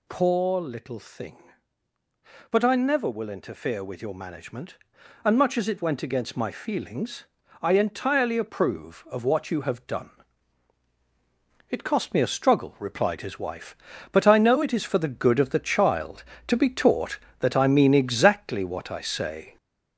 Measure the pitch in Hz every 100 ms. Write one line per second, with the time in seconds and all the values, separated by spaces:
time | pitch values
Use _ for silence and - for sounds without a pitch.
0 | _ - 180 180 185 185 160 117 - 113
1 | - - 92 - - _ _ _ _ _
2 | _ _ _ - _ 226 240 254 262 294
3 | 190 107 107 98 - 104 143 107 98 90
4 | 113 92 92 82 - 113 180 - _ _
5 | - - 208 233 277 254 196 190 165 143
6 | 135 131 117 - 107 - - 196 98 117
7 | 233 - - _ _ - 170 190 214 -
8 | 262 277 240 226 220 - 160 85 80 -
9 | 330 127 120 156 - 156 139 120 - 107
10 | - _ _ _ _ _ _ _ _ _
11 | _ _ _ _ _ _ _ 247 - 269
12 | - 175 120 - - 233 78 - 101 -
13 | 98 82 101 - 90 85 - - - -
14 | - 190 208 214 220 262 311 220 - 185
15 | 156 123 123 120 131 156 - - 185 85
16 | 78 - - - - 240 269 - 254 80
17 | 80 - - _ 131 135 135 143 139 143
18 | 131 117 180 202 - 110 90 90 - 87
19 | - - 80 78 - _ _ _ _